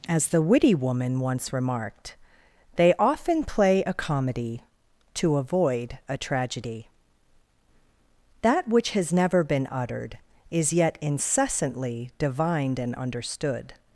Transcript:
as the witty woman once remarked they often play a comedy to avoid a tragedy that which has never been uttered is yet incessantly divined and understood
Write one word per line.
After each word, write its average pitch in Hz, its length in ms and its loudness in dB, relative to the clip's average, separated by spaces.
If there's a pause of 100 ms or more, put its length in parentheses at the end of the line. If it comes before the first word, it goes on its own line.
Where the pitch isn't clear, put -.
as 165 200 2
the 165 140 4
witty 220 340 6
woman 127 440 -2
once 127 340 -4
remarked 127 600 -4 (600)
they 175 240 6
often 302 440 0
play 190 400 2
a - 100 -2
comedy 120 680 -4 (520)
to 156 220 2
avoid 131 640 -2 (100)
a 135 80 -4
tragedy 120 720 -6 (1500)
that 285 260 2
which 233 240 2
has 180 220 0
never 180 300 4
been 139 280 0
uttered 117 460 -6 (320)
is 165 240 0
yet 165 280 4
incessantly 131 1160 -2
divined 143 600 0
and 120 160 -4
understood 123 800 -6 (220)